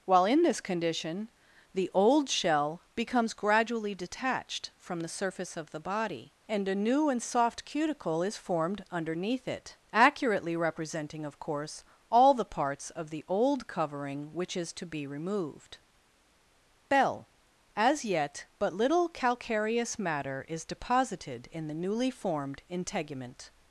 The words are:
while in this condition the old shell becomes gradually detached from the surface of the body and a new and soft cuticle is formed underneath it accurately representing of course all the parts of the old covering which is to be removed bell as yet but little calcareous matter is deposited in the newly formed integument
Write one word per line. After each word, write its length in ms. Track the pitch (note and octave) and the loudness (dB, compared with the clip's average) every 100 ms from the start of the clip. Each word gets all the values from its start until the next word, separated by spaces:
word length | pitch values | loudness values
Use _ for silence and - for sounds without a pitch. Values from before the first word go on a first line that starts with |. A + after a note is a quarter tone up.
while 200 | - F#3 | 6 6
in 180 | F#3+ D4 | 8 6
this 180 | E4+ - | 6 4
condition 680 | - F3 E3 D#3+ D#3+ F3+ A3 _ _ - _ | -2 0 0 -2 -4 -6 -8 _ _ -20 _
the 160 | F#3 F#3 | -2 2
old 360 | F3+ G#3 D4+ C4+ | 4 6 6 2
shell 520 | - F3+ D3+ D3 E3 _ | 0 2 2 2 -4 _
becomes 380 | - A#3 B3+ A3+ | -6 0 2 2
gradually 640 | - G#3 G#3+ A3+ A#3 G#3 | 0 4 4 4 -2 -4
detached 760 | F#3+ F3 - C4 F#3+ - - - _ | -6 -8 -4 -2 -2 -4 -10 -10 _
from 220 | - E3+ | -8 -6
the 80 | E3 | -6
surface 480 | - F#3+ - F3+ | -4 -6 -4 -10
of 140 | F3 D#3 | -8 -10
the 100 | D#3 | -10
body 540 | E3+ G#3 A3 C3+ C3 _ - | -4 -4 -4 -6 -12 _ -4
and 180 | G#3 G3 | -2 0
a 80 | |
new 320 | G3 G#3+ C#4 D#4 | 0 2 4 2
and 160 | B3 | 0
soft 400 | - B3 A#3 - | 0 2 2 0
cuticle 600 | - D4 D#4 C#4+ F3 D#3+ | -8 -2 -2 -2 -2 0
is 120 | F#3 | 0
formed 480 | - - E3+ D#3+ G3+ F#3+ | -4 -4 0 0 -2 -6
underneath 560 | F3 D#3+ D#3+ G3 B3+ - | -6 -4 -2 -2 -2 -4
it 300 | A#2 - - _ | -8 -10 -20 _
accurately 640 | G#3 C4 D4 C4 G3+ E3+ E3 | 6 6 6 0 0 0 0
representing 680 | E3 D#3 D#3 E3 D3+ D#3 | 0 -2 -6 -6 -6 -8
of 160 | D3+ - | -10 -8
course 440 | - D3 D3+ - - _ _ | -6 -4 -6 -12 -18 _ _
all 220 | A#3 C4 | 6 8
the 100 | C4 | 6
parts 460 | G3+ - C#3+ C#3+ - | -2 -2 -2 -4 -10
of 200 | - D#3 | -10 -8
the 140 | D#3 - | -10 -2
old 400 | F#3+ B3+ C#4 - | 2 2 2 -4
covering 680 | F#3+ D#3 C#3+ C#3+ C#3+ D3 | -4 -2 -4 -6 -8 -8
which 240 | D#3+ F#3 F#3+ | -6 -4 -4
is 160 | E3+ | -6
to 120 | - | -10
be 220 | F3 D#3 C#3 | -10 -8 -8
removed 680 | C#3+ E3+ G#3 D#3 - - - _ _ _ _ _ _ _ _ _ _ _ | -6 -4 -4 -4 -8 -20 -20 _ _ _ _ _ _ _ _ _ _ _
bell 400 | C4+ G3+ G#2+ - _ _ _ _ | 4 4 0 -10 _ _ _ _
as 280 | - A#3 D4+ | 2 2 2
yet 420 | A3 E3+ C#3+ - - _ | 0 0 0 -6 -18 _
but 140 | G3 | -2
little 340 | E3+ B3 E4+ E4+ | 2 2 4 0
calcareous 880 | - B3+ A#3+ - A3 G#3+ A#3 A#3 - | 0 0 0 -2 -2 0 0 -2 -4
matter 480 | F#3 D3 C#3 C3+ - | -2 -2 -4 -8 -8
is 160 | D#3+ | -10
deposited 840 | - F3 - B3 C4 F3+ - A#2+ B2+ | -8 -12 0 0 0 -6 -10 -12 -10
in 160 | E3 D#3 | -10 -8
the 60 | |
newly 380 | D#3 F3+ A3 C4 | -6 -4 -2 -2
formed 500 | - G3+ D3+ C#3 C#3 _ | -2 -4 -2 -4 -10 _
integument 840 | F3+ F3+ G3+ D3+ C3+ B2 - - _ _ | -8 -4 -6 -6 -10 -12 -14 -20 _ _